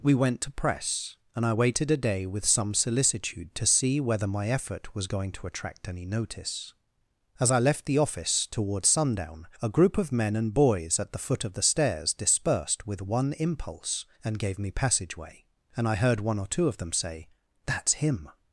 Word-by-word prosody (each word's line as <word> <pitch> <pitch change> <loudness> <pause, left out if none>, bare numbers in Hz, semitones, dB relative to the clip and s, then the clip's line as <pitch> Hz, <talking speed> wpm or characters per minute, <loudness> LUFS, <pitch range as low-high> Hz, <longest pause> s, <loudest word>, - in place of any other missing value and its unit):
We 145 -1 +6
went 130 -2 +1
to 140 - -4
press, - - -3 0.2
and 115 - -1
I 115 - +2
waited 125 +7 +2
a 155 - +4
day 100 -8 -2
with 95 +2 -7
some 105 -1 +4
solicitude 115 -6 +1
to 115 -2 -3
see 130 +7 +5
whether 110 -5 -1
my 100 +2 -3
effort 135 +1 -5
was 100 -3 -4
going 95 0 -5
to 90 - -11
attract - - -10
any 90 0 -10
notice. 110 +3 -6 0.7
As 125 0 +5
I 130 - +5
left 145 +5 +2
the 145 0 +1
office, 110 - +1
toward 100 -3 -4
sundown, 90 - +3
a 115 - -2
group 175 - +4
of 170 -10 -1
men 110 -3 0
and 110 -1 -2
boys 100 - +3
at - - -8
the - - -8
foot - - -2
of - - -7
the - - -8
stairs - - +3
dispersed - - +2
with 100 -1 -7
one 120 +8 -1
impulse, 160 -1 -4 0.2
and 110 -1 -4
gave 100 -2 -4
me 100 -2 -6
passageway, 105 -2 -2 0.3
and 120 -1 -1
I 110 0 0
heard 120 -3 +2
one 110 0 -2
or 95 - -6
two 165 - +1
of - - -6
them 85 -2 -9
say: 80 -1 -2 0.4
"That's - - +2
him!" 130 - -3
110 Hz, 200 wpm, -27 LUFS, 100-130 Hz, 0.7 s, We